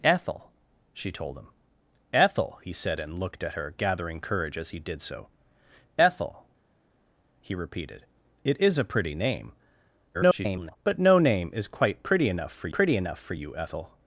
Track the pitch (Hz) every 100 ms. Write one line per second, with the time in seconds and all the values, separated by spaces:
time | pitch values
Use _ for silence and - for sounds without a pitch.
0 | 147 180 - - - _ _ _ _ -
1 | - 87 73 67 52 _ _ _ _ _
2 | _ 123 190 - 87 - 95 87 95 78
3 | 76 87 92 - 82 82 73 - 101 90
4 | 85 80 - 98 80 82 80 85 78 78
5 | - 60 - _ _ _ _ - _ -
6 | 180 180 - - _ _ _ _ _ _
7 | _ _ _ _ - 92 85 90 78 50
8 | _ _ _ _ 135 143 196 156 113 117
9 | 82 76 117 87 53 - _ _ _ _
10 | _ - 180 - 226 92 82 - - 175
11 | 185 180 151 98 85 110 101 - 110 -
12 | - 190 123 90 76 - 90 - 190 110
13 | 87 76 - 82 73 80 80 82 80 _